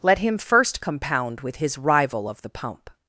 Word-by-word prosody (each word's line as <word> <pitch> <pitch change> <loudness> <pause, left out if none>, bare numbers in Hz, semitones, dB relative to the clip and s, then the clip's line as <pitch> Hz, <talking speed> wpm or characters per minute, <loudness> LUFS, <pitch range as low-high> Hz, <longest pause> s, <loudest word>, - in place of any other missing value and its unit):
Let 190 +1 +6
him 220 +2 -2
first 235 +3 +3
compound 130 -6 -4
with 130 -1 -9
his 150 -2 -3
rival 135 -6 +1
of 105 - -11
the - - -14
pump. - - -12
145 Hz, 195 wpm, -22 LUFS, 125-190 Hz, -, Let